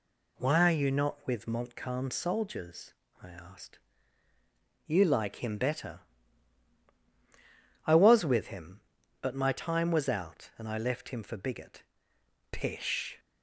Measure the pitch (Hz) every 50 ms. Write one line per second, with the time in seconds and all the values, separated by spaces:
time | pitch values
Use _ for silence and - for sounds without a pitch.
0 | _ _ _ _ _ _ _ - 127 131 151 170 175 175 165 151 143 135 135 143
1 | 143 - - - - - 123 104 - 120 113 117 120 - - - - 127 123 127
2 | 131 131 - - - 175 196 226 220 185 - 101 87 87 - - - - _ _
3 | _ _ _ _ - 90 87 85 87 90 92 - - - - - _ _ _ _
4 | _ _ _ _ _ _ _ _ _ _ _ _ _ _ _ _ _ - 151 185
5 | 202 170 139 113 107 101 - - - 113 107 104 123 143 156 - - 92 82 90
6 | - _ _ _ _ _ _ _ _ _ _ _ _ _ _ _ _ _ _ _
7 | _ _ _ _ _ _ - - - - - - _ _ _ _ _ - 156 165
8 | 185 220 240 214 185 147 127 110 95 - 113 92 78 90 95 - _ _ _ _
9 | _ _ _ _ - 131 127 135 135 135 131 - - - 165 165 170 175 170 160
10 | 135 - 117 98 87 80 - - - - _ - 113 110 110 110 113 127 123 -
11 | - - - 117 101 - 120 98 - 135 120 - - - - - _ _ _ _
12 | _ _ _ _ _ _ _ _ _ _ - - - 120 113 - - - - -
13 | - - - - _ _ _ _